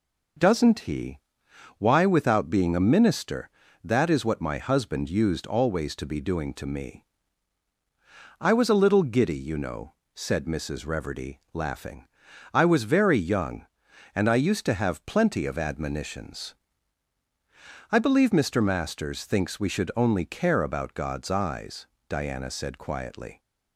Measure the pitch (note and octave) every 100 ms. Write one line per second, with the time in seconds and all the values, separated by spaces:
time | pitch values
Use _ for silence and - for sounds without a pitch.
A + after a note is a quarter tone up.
0 | _ _ _ - F3 A3+ A#3+ G#3+ - C2+
1 | B1 C#2 _ _ _ - - _ G2+ D3
2 | F#3+ E3+ B2+ A2 C#2+ G2+ F2 E2+ G2 E3+
3 | A#3 - - C2+ - _ _ _ E2+ A2+
4 | E3 D3 A2+ G#2+ D#2+ C#2+ - C3+ A2+ C#2+
5 | C#2+ F#2+ A2 D#2 - A2 C3 F2+ D2 -
6 | D2+ D2+ C#2+ F2 C#2+ C2+ C#2 C#2+ C2 -
7 | _ _ _ _ _ _ _ _ _ _
8 | _ - - _ E3 A3+ A3+ G#3 G3 G3
9 | D3 A#2 F#2+ C#2+ C#2 D#2 C2 A1+ A1 _
10 | _ - - F2 D2 D#2 - C#2 C#2+ D#2+
11 | C#2+ C2 C2 C2+ _ D#2+ D2+ B1 - D2
12 | _ _ _ - - C3 E3+ D#3+ A2 E3+
13 | G#3 C3 E2 G2+ C#2+ A#1 - _ _ -
14 | - G2 G#2+ A#2+ D#3 G#3 - G2 G2+ E2
15 | - G#3 A3+ - C#2 C2+ D2+ C#2 D2+ D2
16 | C#2 B1+ G#1+ - - _ _ _ _ _
17 | _ _ _ _ _ _ - - - A#3
18 | C4+ C4+ C4 F3 - B2+ G2+ F#2 E2 -
19 | D2+ C#2+ - G#2+ E2+ - G2 - F2 -
20 | A#2+ G2+ D#2+ - F3 C#3 D2 C#2+ C2 -
21 | C#2 C2+ - F#2+ F#2 A#1+ G#1 - - _
22 | _ D2 D2 C2 C2 - C#2+ C2 - C#2
23 | B1 - A1+ - _ _ _